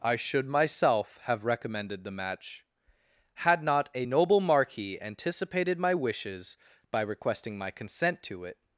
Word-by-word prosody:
I 115 +1 +2
should 135 +3 +1
myself 145 -7 +3
have 115 -3 -2
recommended 105 -4 -3
the 100 - -9
match, 95 -1 -7 0.7
had 170 -1 +4
not 145 -1 +2
a 125 0 -3
noble 175 +11 +5
marquis 135 - +1
anticipated 180 - -2
my 180 0 +3
wishes 95 - -4 0.3
by - - 0
requesting 105 0 -3
my 95 -1 -5
consent 170 - -1
to 90 -3 -8
it. 90 - -12
120 Hz, 145 wpm, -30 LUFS, 105-170 Hz, 0.7 s, noble